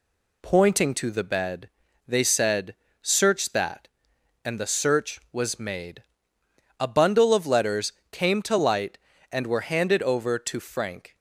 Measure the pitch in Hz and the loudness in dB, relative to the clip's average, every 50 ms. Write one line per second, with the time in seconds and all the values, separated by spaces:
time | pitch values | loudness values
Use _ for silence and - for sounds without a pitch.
0 | _ _ _ _ _ _ _ _ - - - 180 196 202 196 - 180 139 127 - | _ _ _ _ _ _ _ _ -4 2 4 6 6 4 4 2 0 -2 -2 -4
1 | - 120 107 107 98 92 101 95 92 92 90 85 - _ _ _ _ _ _ _ | -6 -4 -4 -4 -4 -2 -2 -2 -2 -4 -6 -10 -14 _ _ _ _ _ _ _
2 | _ - 120 127 127 - - - 117 110 107 101 95 95 - _ _ _ _ _ | _ -2 0 0 2 0 0 0 2 0 0 0 -4 -8 -18 _ _ _ _ _
3 | _ - - - 196 196 196 - - - - 110 92 85 82 - _ _ _ _ | _ -2 0 2 4 2 2 0 -4 -4 -2 -2 -2 -2 -6 -14 _ _ _ _
4 | _ _ _ _ _ _ _ _ _ 120 117 107 107 - - - - 147 147 151 | _ _ _ _ _ _ _ _ _ -8 -6 -6 -6 -4 -4 -2 0 2 0 0
5 | - - - - _ _ - 120 123 117 - - 110 104 98 90 87 87 80 - | -2 -4 -16 -16 _ _ -6 -4 -4 -4 -4 -8 -8 -8 -8 -8 -10 -12 -16 -20
6 | _ _ _ _ _ _ _ _ _ _ _ _ _ _ _ _ 131 127 117 156 | _ _ _ _ _ _ _ _ _ _ _ _ _ _ _ _ -6 0 4 4
7 | 156 190 208 226 226 226 220 208 170 147 127 117 110 107 104 104 104 - _ _ | 4 4 6 4 4 4 4 2 2 2 2 2 2 2 -2 -2 -4 -6 _ _
8 | _ _ - - 180 180 196 214 202 - 220 196 156 120 107 101 101 98 - _ | _ _ -6 -2 0 0 0 -2 0 0 0 2 2 2 2 0 -2 -6 -10 _
9 | _ _ _ _ _ _ - 131 123 113 117 113 - - 160 165 175 185 202 185 | _ _ _ _ _ _ -6 -6 -2 -2 -2 -2 -2 -2 0 0 2 2 0 0
10 | 104 127 127 123 113 123 120 117 _ - - 117 - - - 127 110 95 90 87 | 2 0 0 0 0 -2 -4 -2 _ -6 -8 -8 -10 -8 -6 -6 -6 -6 -8 -12
11 | _ - _ _ | _ -20 _ _